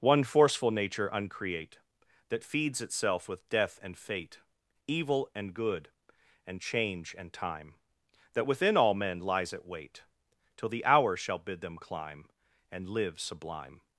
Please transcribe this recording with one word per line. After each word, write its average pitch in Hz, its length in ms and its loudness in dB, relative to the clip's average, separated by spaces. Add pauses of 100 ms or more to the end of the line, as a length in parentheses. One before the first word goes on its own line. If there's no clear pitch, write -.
One 143 220 8
forceful 135 480 6
nature 101 420 0
uncreate 95 640 -6 (520)
That 117 140 -2
feeds 151 380 -4
itself 101 480 -2
with 92 200 -8
death 107 340 2
and 92 120 -8
fate, 92 440 -8 (480)
Evil 143 480 0
and 101 180 -6
good, 98 360 -2 (560)
and 92 140 -10
change 98 560 -4
and 87 160 -14
time, 80 440 -8 (580)
That 117 140 0
within 185 300 2
all 110 180 6
men 98 240 -2
lies 92 340 0
at 87 140 -10
wait 82 340 -12 (560)
Till 110 120 -4
the 117 160 -4
hour 127 300 6
shall 92 220 -4
bid 87 240 -8
them 82 160 -8
climb 76 540 -10 (420)
And 92 160 -8
live 101 320 -2
sublime. 76 640 -10 (160)